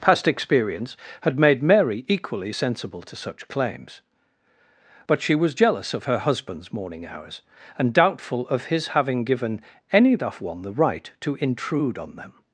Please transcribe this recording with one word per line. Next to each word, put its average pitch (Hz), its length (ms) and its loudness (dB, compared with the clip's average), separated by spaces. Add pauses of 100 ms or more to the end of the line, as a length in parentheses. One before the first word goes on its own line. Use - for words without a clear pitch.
Past 175 260 4
experience 117 680 0 (240)
had 143 180 0
made 143 240 6
Mary 151 440 4
equally 107 440 -2
sensible 110 540 -4
to - 120 -16
such - 320 -12
claims; 127 540 -6 (1040)
but 151 140 2
she 156 140 2
was 156 200 0
jealous 156 400 2
of 113 120 -6
her 123 140 0
husband's 98 520 -4
morning 85 360 -10
hours, 82 340 -14 (380)
and 123 140 2
doubtful 135 560 2
of 127 160 -2
his 165 240 -2
having 127 340 0
given 117 380 -2 (300)
any 247 240 6
that 123 260 -4
one 87 200 -6
the 98 120 -8
right 120 380 0 (100)
to 143 160 -4
intrude 135 600 -2
on 78 180 -12
them. 73 200 -18 (180)